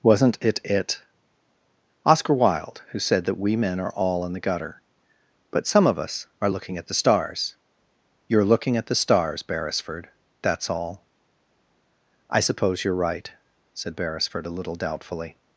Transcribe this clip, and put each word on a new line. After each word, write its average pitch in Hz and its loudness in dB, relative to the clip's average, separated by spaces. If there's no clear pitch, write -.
Wasn't 117 6
it 110 0
it - -2
Oscar 156 4
Wilde 98 2
who - -8
said 95 0
that 95 -2
we 101 0
men 95 0
are 92 -4
all 90 0
in 90 -6
the 92 -6
gutter; 82 -4
but - 0
some 208 6
of 95 2
us - -8
are 101 2
looking 95 -4
at 85 -10
the 104 -6
stars. - 0
You're 107 4
looking 117 2
at 113 -6
the 123 -2
stars, 82 0
Beresford, 82 -6
that's 90 -2
all." 85 -6
"I 113 2
suppose 101 -2
you're 90 0
right," 85 -4
said 82 -10
Beresford 80 -6
a 85 -8
little 85 -8
doubtfully. 82 -8